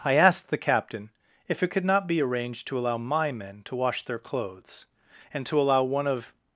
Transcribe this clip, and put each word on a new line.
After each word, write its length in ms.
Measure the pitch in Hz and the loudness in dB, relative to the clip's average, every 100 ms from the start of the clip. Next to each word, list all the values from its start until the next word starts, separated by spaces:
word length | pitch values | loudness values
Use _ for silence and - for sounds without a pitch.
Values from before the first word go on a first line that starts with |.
I 100 | 143 | 4
asked 360 | 143 185 - - | 6 6 6 -2
the 80 | 151 | -4
captain 540 | - 120 - 110 107 _ _ _ - | 2 0 0 -12 -12 _ _ _ -6
if 140 | 165 | -2
it 80 | 180 | 0
could 160 | 196 | 0
not 220 | 185 196 180 | 2 0 2
be 140 | 165 | 0
arranged 460 | 131 123 120 120 - | 0 -2 -4 -8 -6
to 120 | 127 | -2
allow 180 | 120 117 | -2 -2
my 340 | 120 156 156 | -2 -2 -2
men 300 | 120 98 104 | -4 -10 -14
to 100 | - | -8
wash 280 | 123 127 - | -2 -2 -2
their 140 | - 117 | -6 -8
clothes, 720 | - 135 101 95 - - - _ _ - - | -6 -6 -6 -10 -18 -18 -20 _ _ -20 -10
and 140 | 143 | -8
to 160 | 127 151 | 0 2
allow 220 | 139 135 | 4 4
one 240 | 131 139 143 | 4 0 0
of. 260 | 127 - _ _ | -2 -6 _ _